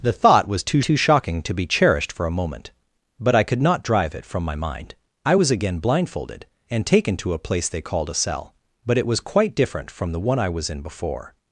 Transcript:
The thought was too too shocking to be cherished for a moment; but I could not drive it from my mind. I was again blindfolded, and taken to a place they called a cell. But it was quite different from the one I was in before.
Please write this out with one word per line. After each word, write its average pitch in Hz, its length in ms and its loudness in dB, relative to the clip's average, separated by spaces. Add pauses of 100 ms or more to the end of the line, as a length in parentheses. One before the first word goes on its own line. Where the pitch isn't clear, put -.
The 120 80 2
thought 123 360 6
was 101 160 -2
too - 180 2
too 147 160 2
shocking 131 480 2
to - 100 -6
be 90 140 -2
cherished 98 460 2
for 87 120 -4
a 82 60 -2
moment; 82 400 -4 (480)
but 123 160 2
I 110 80 6
could 120 180 0
not 165 220 2
drive 95 320 0
it - 100 -12
from 87 200 -4
my 76 100 -4
mind. 76 400 -8 (300)
I 151 100 4
was 185 180 4
again 95 280 0
blindfolded, 113 680 -2 (240)
and 113 160 -2
taken 180 320 2
to 90 160 -4
a 82 60 -4
place - 280 -4
they 82 140 -6
called 78 300 -4
a 80 40 -10
cell. 73 380 -6 (320)
But 120 140 2
it - 80 0
was 117 140 0
quite 208 340 0
different 85 340 -2
from 85 240 -6
the 82 60 -4
one 123 200 0
I 95 120 0
was 82 180 -4
in 73 140 -8
before. 78 500 -8 (200)